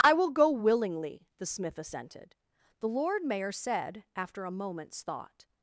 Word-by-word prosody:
"I 295 - +12
will 350 +1 +4
go 300 0 +8
willingly," 210 - +2
the 190 - -7
smith 170 -2 -4
assented. 155 - -11 0.5
The 220 - -1
Lord 320 - 0
Mayor 200 -6 -1
said, 215 -1 -3
after 185 +1 -5
a 180 - -5
moment's 185 -4 -7
thought. - - -9
200 Hz, 160 wpm, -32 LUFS, 180-270 Hz, 0.5 s, I